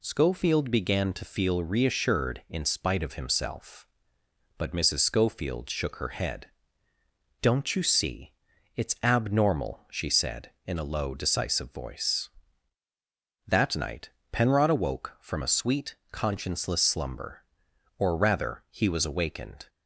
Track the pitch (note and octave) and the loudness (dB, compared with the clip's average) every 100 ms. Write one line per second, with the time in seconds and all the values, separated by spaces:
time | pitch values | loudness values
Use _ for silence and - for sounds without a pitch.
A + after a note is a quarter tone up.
0 | - - E3 F#3 F3 D#3 C#3 A2+ F2+ G2 | -6 2 2 4 4 4 4 0 2 2
1 | F#2+ F#2 - - F#2 F2+ E2 G#2+ B2+ - | 2 -2 -6 0 2 2 0 2 2 2
2 | - F#2 B1+ B1 _ E2+ D2+ - F#2 F#2+ | 2 2 0 -6 _ -4 -4 -2 0 0
3 | D2+ - C2+ - G#2+ - - - - _ | -2 -6 -4 -2 -2 -8 -14 -20 -20 _
4 | _ _ _ _ _ _ D#2 E2+ E2 D2 | _ _ _ _ _ _ -4 2 2 2
5 | - A2+ A2 - C#2 A#1+ B1+ - - - | 2 4 2 2 -6 -4 -6 -4 -4 -4
6 | C2 - F2 G#1 - _ _ _ _ _ | -8 -4 -4 -4 -14 _ _ _ _ _
7 | _ _ _ _ A#2+ B2+ C#3+ F#3+ E3+ - | _ _ _ _ 2 4 0 -2 2 0
8 | D2 A1+ D#2+ _ _ _ _ - A2+ - | 0 -6 -16 _ _ _ _ -6 -4 0
9 | A#2+ B2 A2 G#2 G#2 D#2 A1 - _ - | 2 2 2 4 4 2 -2 -8 _ -8
10 | D2 - C2+ A1+ - _ - E2+ D2 D2+ | 0 0 0 -8 -14 _ -6 -4 -2 -2
11 | C#2 C2+ D#2+ - - - B1+ - A#1+ - | -2 -2 -2 -2 0 -2 -4 -8 -10 -6
12 | - - - - _ _ _ _ _ _ | -4 -4 -6 -16 _ _ _ _ _ _
13 | _ _ _ _ - F#2+ C3+ D#2 A1 A1+ | _ _ _ _ -2 0 0 -2 -4 -8
14 | - _ _ - A#2+ C#3 D#3 D3 D#2 C2 | -16 _ _ 2 4 4 4 2 0 -2
15 | - - - D#2+ C2+ - A#2+ C#3+ - - | -8 -16 -6 -4 0 0 2 0 -2 -16
16 | _ - A2 G2+ - E2+ - E2+ - - | _ -4 -2 -2 -4 -4 -2 0 0 0
17 | C#2 B1+ - - _ _ _ _ _ _ | -4 -6 -10 -12 _ _ _ _ _ _
18 | F#2+ E2 G#2+ F2+ B1+ - _ - G#2 E2 | 0 4 2 2 -2 -6 _ 0 2 2
19 | D#2 D2 E2 - A1 - - _ | -2 0 -2 -4 -12 -14 -20 _